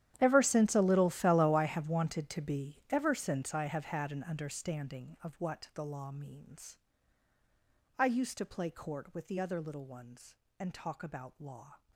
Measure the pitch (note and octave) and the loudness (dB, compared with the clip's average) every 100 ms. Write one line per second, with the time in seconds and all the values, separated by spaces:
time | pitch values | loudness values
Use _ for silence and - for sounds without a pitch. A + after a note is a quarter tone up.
0 | _ - B3+ C#4 - A#3 A3 A3 F#3+ F#3+ | _ 2 8 8 8 6 6 6 6 6
1 | F3+ - F#3 E3+ D#3 D#3 D#3 E3+ D3+ E3 | 4 4 4 6 6 4 2 -2 -2 -2
2 | D#3+ - D3 - D3 C#3+ C#3 - _ C#4+ | -2 -4 -6 -8 -4 -4 -6 -12 _ 0
3 | D4+ B3+ - C3+ C3 D#3 D3 D#3+ - D#3 | 0 0 -2 -2 -2 -4 -2 -4 -4 -4
4 | D3 C#3+ D3+ D#3 C#3+ - - D3+ C#3 C3 | -4 -6 -6 -6 -6 -6 -6 -6 -6 -10
5 | B2+ E3 E3 - E3+ D3+ - - D3+ C#3+ | -14 -12 -12 -6 -6 -6 -12 -10 -8 -8
6 | C#3 C#3 C#3+ C3+ - D3+ - - _ _ | -10 -10 -12 -16 -20 -18 -20 -20 _ _
7 | _ _ _ _ _ _ _ _ _ - | _ _ _ _ _ _ _ _ _ 0
8 | C4 A#3+ B3 - G3+ - E3+ - - C#3+ | 2 2 -2 -4 -8 -4 -6 -6 -10 -10
9 | - F3 - F#3 F#3 F3 D#3 C#3+ C3+ B2 | -10 -12 -6 -6 -4 -4 -6 -10 -12 -14
10 | A#2+ B2 - _ _ _ F#3 - E3 D3+ | -16 -20 -20 _ _ _ -10 -6 -8 -8
11 | E3 C#3+ B2+ _ D3 A#2+ C#3+ - _ | -10 -10 -12 _ -14 -14 -18 -20 _